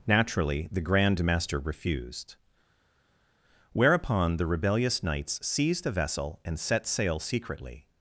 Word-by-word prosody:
Naturally, 95 -9 +2
the 95 -2 -2
Grand 95 +1 +3
Master 85 -3 0
refused; 70 -5 -6 1.4
whereupon 115 - +3
the 90 - 0
rebellious 105 +9 +1
knights 75 -3 -3
seized 170 +5 +1
the - - -2
vessel 70 +3 -3
and 80 -1 -6
set 110 -1 0
sail 95 -8 0
secretly. 110 - -7
90 Hz, 120 wpm, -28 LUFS, 80-115 Hz, 1.4 s, Grand